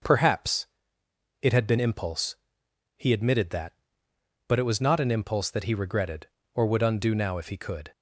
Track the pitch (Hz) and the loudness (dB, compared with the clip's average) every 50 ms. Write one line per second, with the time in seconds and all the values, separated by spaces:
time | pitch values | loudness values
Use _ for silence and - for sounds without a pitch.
0 | - - 151 - 156 156 101 - _ - - - - _ _ _ _ _ _ _ | 6 4 4 6 6 4 2 2 _ -6 -6 -6 -8 _ _ _ _ _ _ _
1 | _ _ _ _ _ _ _ _ - 131 107 123 110 104 120 117 123 117 107 - | _ _ _ _ _ _ _ _ 0 2 2 2 2 2 0 2 2 0 -2 -2
2 | - 82 82 - - - - _ _ _ _ _ _ _ _ _ _ _ _ _ | -6 -6 -6 -6 -8 -8 -10 _ _ _ _ _ _ _ _ _ _ _ _ _
3 | - 131 117 101 110 120 127 117 98 85 - 85 80 82 _ _ _ _ _ _ | 0 0 2 2 2 2 2 2 0 -2 -4 -6 -6 -8 _ _ _ _ _ _
4 | _ _ _ _ _ _ _ _ _ _ 120 120 127 120 110 104 131 139 165 160 | _ _ _ _ _ _ _ _ _ _ 0 2 2 0 0 0 2 2 2 2
5 | 139 123 117 113 101 - 107 104 95 - - 107 - 113 110 98 98 92 113 107 | 2 0 0 -2 -2 -2 -4 -4 -4 -2 -4 -4 -2 -2 -2 -2 -2 -2 -2 -2
6 | 95 85 80 76 - _ _ _ _ _ _ 123 117 107 110 110 113 113 110 104 | -2 -2 -6 -12 -12 _ _ _ _ _ _ -2 0 2 2 2 2 2 0 0
7 | 107 113 110 107 104 98 90 87 85 - 101 - - - 92 78 76 - _ _ | 0 0 0 0 0 -2 -2 -4 -6 -8 -10 -8 -8 -8 -8 -8 -10 -14 _ _